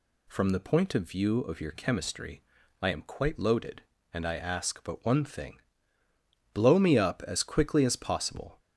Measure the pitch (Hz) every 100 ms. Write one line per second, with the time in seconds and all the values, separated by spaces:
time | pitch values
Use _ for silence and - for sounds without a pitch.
0 | _ _ _ - 95 92 - 156 185 117
1 | 87 90 101 113 - 82 78 - - 110
2 | - - - - _ _ _ _ 92 82
3 | - - 143 - 101 117 - - _ _
4 | _ 85 85 80 87 90 - - - 82
5 | 113 139 139 - 67 - _ _ _ _
6 | _ _ _ _ _ - 117 180 185 123
7 | 92 - - 92 - - 147 151 127 -
8 | - 90 - - - - _